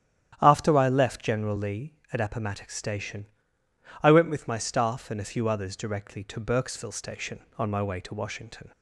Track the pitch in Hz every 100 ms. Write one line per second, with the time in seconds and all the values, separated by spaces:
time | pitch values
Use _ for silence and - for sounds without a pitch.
0 | _ _ _ - 147 147 - 147 131 131
1 | 120 - - 110 107 104 101 101 147 _
2 | _ 123 104 120 104 95 - - - 104
3 | - 101 101 _ _ _ _ _ - -
4 | 151 156 165 147 - 113 - 131 113 127
5 | - 107 98 123 110 107 95 - 110 101
6 | - 110 101 - 107 123 - - 110 -
7 | - 107 - 110 _ - 107 101 101 92
8 | - 104 104 - 113 - - _